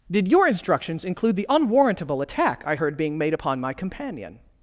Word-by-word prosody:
"Did 195 Hz, +1 st, +1 dB
your 370 Hz, -, +6 dB
instructions 165 Hz, -, -2 dB
include 225 Hz, +5 st, -1 dB
the 200 Hz, +1 st, -3 dB
unwarrantable 230 Hz, -, +2 dB
attack 140 Hz, -, -1 dB
I 155 Hz, -, 0 dB
heard 150 Hz, -1 st, -2 dB
being 155 Hz, -1 st, -3 dB
made 155 Hz, +1 st, -1 dB
upon 135 Hz, -4 st, -2 dB
my 130 Hz, +1 st, -4 dB
companion?" 190 Hz, -, -10 dB
180 Hz, 180 wpm, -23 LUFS, 150-225 Hz, -, your